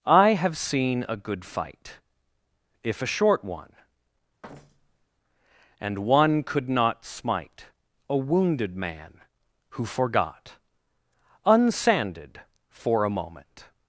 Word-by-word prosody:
I 195 +7 +8
have 185 -5 -1
seen 130 -4 -1
a 115 - -4
good 100 -3 -8
fight, - - -10 0.8
if 115 +2 -4
a 130 - -1
short 210 -1 +3
one, 85 -7 -11 2.1
and 100 -1 -5
one 150 +4 +5
could 135 0 -3
not 115 -3 +1
smite - - -6 0.4
a 140 - 0
wounded 140 - 0
man 80 -4 -9 0.5
who 120 - -6
forgot 125 +3 -2 0.8
unsanded 200 - +3 0.3
for 115 -3 -1
a 105 - +1
moment." 85 -4 -9
125 Hz, 105 wpm, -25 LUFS, 100-155 Hz, 2.1 s, I